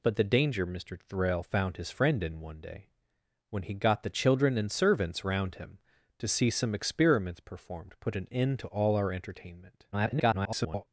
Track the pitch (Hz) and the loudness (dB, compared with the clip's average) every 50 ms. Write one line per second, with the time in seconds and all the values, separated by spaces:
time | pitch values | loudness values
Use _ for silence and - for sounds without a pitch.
0 | - 120 107 - 107 98 117 123 151 147 120 101 90 87 90 87 - - 92 82 | 2 0 2 2 2 4 4 2 2 2 0 -2 -2 -2 -4 -8 -8 -10 -12 -14
1 | _ _ 101 95 92 92 90 85 - _ - 101 95 92 85 - 85 - - - | _ _ -2 0 2 2 2 0 -2 _ 0 0 0 0 -2 -6 -10 -10 -2 0
2 | 131 151 156 107 90 80 80 80 78 80 80 78 - - 82 - - _ _ _ | 2 2 2 0 -2 -4 -6 -8 -10 -12 -12 -12 -12 -14 -14 -14 -16 _ _ _
3 | _ _ _ _ _ _ _ _ _ _ - 101 95 - 101 98 113 110 107 - | _ _ _ _ _ _ _ _ _ _ -6 -6 -4 -4 -6 0 2 2 2 2
4 | - 104 - - - 131 131 131 139 135 127 110 104 107 - - 185 196 208 117 | -2 -6 -6 2 4 4 4 6 4 2 4 2 0 -2 0 2 4 4 4 4
5 | 92 85 82 - - 95 95 98 98 92 - - 90 - - - _ _ _ _ | 0 -2 -2 -4 -2 0 0 0 0 -2 -4 -8 -14 -14 -14 -20 _ _ _ _
6 | _ _ _ _ - 107 - - 131 117 - - 127 113 104 98 - - - - | _ _ _ _ -4 -4 0 2 2 2 2 0 -2 -2 -2 -2 -4 -6 0 2
7 | 160 165 143 110 92 90 85 - _ - 98 - - - 92 82 - 90 - _ | 4 4 4 4 2 -4 -8 -10 _ -16 -16 -16 -12 -12 -12 -12 -12 -16 -20 _
8 | - - 110 98 90 - - 123 131 135 135 - - - - 104 104 107 104 104 | -6 -4 -4 -4 -8 -4 -2 0 0 0 0 -4 -6 -6 -2 2 2 4 4 2
9 | 101 95 92 92 - - 90 - - 87 87 87 92 - _ _ - _ - 101 | 2 0 -2 -4 -6 -8 -12 -12 -14 -16 -16 -16 -20 -20 _ _ -14 _ -2 0
10 | - - 117 151 123 117 110 95 98 - 113 - 117 - - 101 - _ | 0 0 0 2 4 4 4 2 0 -2 -2 -2 -2 -2 -2 -6 -6 _